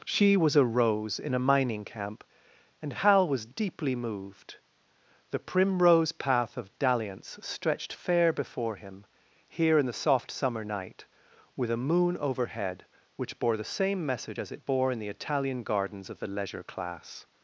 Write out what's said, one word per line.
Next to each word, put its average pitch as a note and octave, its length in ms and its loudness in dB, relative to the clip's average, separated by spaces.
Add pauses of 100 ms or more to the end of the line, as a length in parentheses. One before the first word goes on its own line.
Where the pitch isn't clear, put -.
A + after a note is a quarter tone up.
She G3+ 300 6
was D#3+ 200 4
a C#3 100 8
rose A2+ 540 2
in - 140 -4
a B2+ 60 0
mining B2+ 460 2
camp, G#2 400 -8 (580)
and C#3+ 120 -6
Hal G3 340 4
was B2+ 180 0
deeply C#3 500 -4
moved. G#2 600 -8 (760)
The D#3+ 80 -4
primrose F3+ 720 4
path B2 460 0
of G2+ 220 -12
dalliance A2+ 640 -2
stretched - 520 -4
fair E3+ 400 2
before A#2 440 -4
him, G2 280 -14 (420)
here D#3+ 300 2
in C#3+ 80 4
the A#2+ 80 -2
soft - 380 0
summer A#2 320 -2
night, G2+ 420 -8 (520)
with A#2 140 -2
a A#2 60 0
moon F3 420 0
overhead A2+ 680 -4 (320)
which - 220 -6
bore A2+ 180 2
the G#2 80 -6
same F#3+ 400 -2
message A#2+ 340 -4
as G#2+ 140 -6
it - 160 -10
bore C3 240 0
in A#2+ 80 -4
the G#2+ 100 -6
Italian C3+ 540 -4
gardens G2 480 -4
of G2+ 80 -10
the G#2+ 80 -6
leisure G2 380 -6
class. - 640 -10 (180)